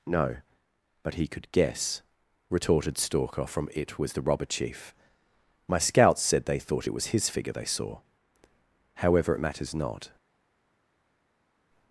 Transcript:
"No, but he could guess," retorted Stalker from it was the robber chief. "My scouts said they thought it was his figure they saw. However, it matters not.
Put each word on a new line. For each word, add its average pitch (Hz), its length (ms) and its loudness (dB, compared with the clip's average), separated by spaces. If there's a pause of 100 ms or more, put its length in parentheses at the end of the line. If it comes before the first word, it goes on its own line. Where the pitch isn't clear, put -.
"No, 73 320 2 (640)
but 80 120 -4
he 82 120 -2
could - 240 -12
guess," - 500 0 (480)
retorted 80 480 2
Stalker - 480 -2
from 73 280 -4
it - 260 -6
was 71 140 -2
the 73 80 -2
robber 71 240 0
chief. - 480 -6 (760)
"My 90 100 2
scouts 98 440 6
said - 240 0
they 71 140 0
thought - 300 -4
it 53 60 -2
was - 140 -4
his - 220 0
figure - 240 -4
they 55 120 -8
saw. - 360 -6 (920)
However, 85 400 4
it 57 60 -4
matters 71 340 -6
not. 62 360 -6 (1800)